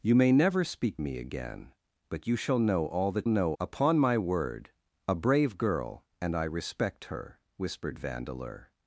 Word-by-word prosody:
You 120 +3 +5
may 130 +1 +8
never 180 +7 +6
speak 120 - -3
me 70 -4 -4
again, 60 0 -9 0.4
but - - -7
you 120 - +3
shall 125 +2 +1
know 95 -8 +2
all 95 +3 0
the 105 +3 -3
know." 95 -8 +2
"Upon 140 - +2
my 125 -4 +5
word, 90 -4 -3 0.4
a 95 - +2
brave 135 - +3
girl, - - -2 0.2
and 85 -1 -2
I 80 - 0
respect 80 +1 -4
her," - - -10 0.2
whispered - - -6
Vandeleur. 60 +1 -8
95 Hz, 170 wpm, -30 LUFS, 80-130 Hz, 0.4 s, may